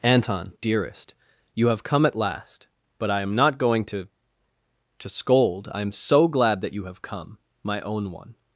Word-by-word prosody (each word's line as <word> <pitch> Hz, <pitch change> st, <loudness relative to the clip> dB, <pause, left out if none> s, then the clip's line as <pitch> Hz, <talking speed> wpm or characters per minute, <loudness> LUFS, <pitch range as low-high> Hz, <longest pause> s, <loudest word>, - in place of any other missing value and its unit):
"Anton, 115 Hz, -7 st, +2 dB
dearest, 110 Hz, -4 st, -3 dB, 0.4 s
you 115 Hz, +1 st, +2 dB
have 115 Hz, -3 st, +1 dB
come 150 Hz, +1 st, +4 dB
at -, -, -3 dB
last. 110 Hz, -2 st, -5 dB, 0.3 s
But 105 Hz, -, -2 dB
I 100 Hz, 0 st, 0 dB
am 100 Hz, +1 st, -4 dB
not 140 Hz, +2 st, +4 dB
going 115 Hz, -4 st, +2 dB
to 100 Hz, -4 st, -8 dB, 0.9 s
to -, -, -11 dB
scold. 125 Hz, -7 st, +2 dB
I 100 Hz, -, -3 dB
am 100 Hz, 0 st, -4 dB
so 145 Hz, +10 st, +5 dB
glad 120 Hz, -, +2 dB
that -, -, -5 dB
you 100 Hz, -1 st, -7 dB
have 90 Hz, -1 st, -15 dB
come, -, -, -11 dB, 0.2 s
my 105 Hz, 0 st, -4 dB
own 105 Hz, -1 st, -5 dB
one!" 90 Hz, +7 st, -16 dB
110 Hz, 180 wpm, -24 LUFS, 100-125 Hz, 0.9 s, so